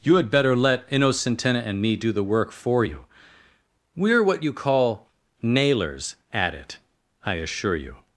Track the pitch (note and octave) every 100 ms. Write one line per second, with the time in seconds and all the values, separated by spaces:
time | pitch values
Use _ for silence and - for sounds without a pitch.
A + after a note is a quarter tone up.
0 | D3 F3+ A#2+ C#3 C3+ B2 C3 B2 - C#3
1 | C3+ C3 C3 A2+ C3 A#2+ A2 G2 A2 G#2+
2 | A2+ G2+ G2 A2 G2+ - B2 B2 G2+ C#2+
3 | - - - - _ _ _ _ _ -
4 | G#3 A#3 G3 E3 D3+ - C#3 C3+ B2 G#2
5 | _ _ _ _ A#2 B2+ C#3+ B2+ D#2+ C2+
6 | - - _ G#2+ F2+ D2 - - _ _
7 | _ _ - F2 D#2+ - G#2 E2+ C2 A#1+
8 | _